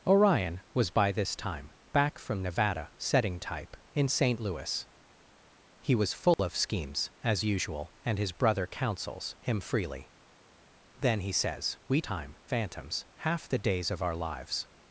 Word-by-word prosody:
Orion 180 - +6
was 120 -8 +3
by 100 +3 +4
this 100 0 0
time 75 -7 -7 0.2
back 145 0 +4
from 100 - -4
Nevada, 90 -3 0
setting 105 -10 +2
type - - -7 0.2
in 145 -1 +3
Saint 130 -3 +3
Louis. 100 -7 -3 0.9
He - - +2
was 105 -5 +3
full 175 -2 +4
of - - -3
schemes, 75 -9 0
as 110 -2 +2
usual, 85 -7 -1
and 110 -4 +1
his 100 -2 0
brother 100 +2 +3
counsels 105 0 -4
him 115 -4 0
freely. 90 - -3 0.9
Then 115 -4 +3
he 100 0 -4
says: 80 - +1
We 140 +4 +4
time 85 - -6
phantoms 115 -7 -3 0.2
half 165 +1 0
the 130 - +1
days 90 -4 +1
of 90 - -3
our 90 -2 0
lives. 80 -2 -3
100 Hz, 155 wpm, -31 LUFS, 90-120 Hz, 0.9 s, Orion